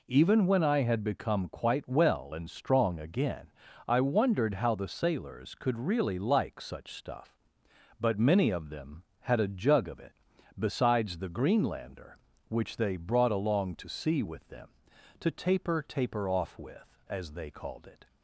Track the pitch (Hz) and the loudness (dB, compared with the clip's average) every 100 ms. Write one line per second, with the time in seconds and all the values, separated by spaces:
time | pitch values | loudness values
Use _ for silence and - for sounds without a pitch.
0 | - 131 165 220 180 190 156 147 120 113 | 2 4 6 6 4 4 4 2 2 0
1 | 104 104 - 104 90 - 117 135 - 131 | 0 -4 -2 -2 -2 -2 0 0 0 2
2 | 165 76 67 80 82 - - 135 101 87 | 4 2 -4 -8 -8 -12 0 2 2 -2
3 | 80 101 139 85 - _ - - - 123 | -6 -4 -4 -4 -12 _ -20 -14 0 2
4 | 139 165 262 160 110 95 117 101 98 - | 2 2 2 2 0 0 0 0 -4 -2
5 | 170 147 71 64 64 - 131 117 139 240 | -2 -2 -6 -12 -16 -4 -4 -2 -2 0
6 | 131 92 107 139 92 - - 78 - - | 0 0 2 2 0 -8 -12 -12 -12 -14
7 | - 62 - _ _ _ _ _ _ _ | -12 -12 -16 _ _ _ _ _ _ _
8 | 117 104 120 190 143 87 76 73 69 78 | 0 4 6 6 4 0 -4 -10 -12 -16
9 | _ _ - 120 101 92 117 147 82 78 | _ _ 0 2 2 0 4 4 2 -10
10 | 60 _ _ _ _ - 101 - 123 120 | -14 _ _ _ _ -4 -4 2 2 4
11 | 107 85 90 85 143 220 127 69 64 67 | 0 -4 -6 0 2 4 2 -2 -10 -16
12 | - - _ _ _ 113 110 - 107 92 | -20 -20 _ _ _ -2 -2 0 0 0
13 | 85 120 123 101 104 104 95 82 - - | 0 2 2 2 0 0 -2 -6 -12 -6
14 | 156 165 95 78 _ - 57 _ _ - | -2 -2 -2 -8 _ -18 -18 _ _ -20
15 | - _ 170 - 180 185 - 160 - - | -20 _ -4 -2 -2 0 0 -4 -2 -2
16 | 123 107 98 92 85 - 65 - - _ | -2 -2 0 0 -2 -8 -14 -16 -20 _
17 | _ 98 82 80 78 - 71 62 - - | _ -6 -6 -8 -10 -8 -10 -10 -18 -20
18 | - _ | -20 _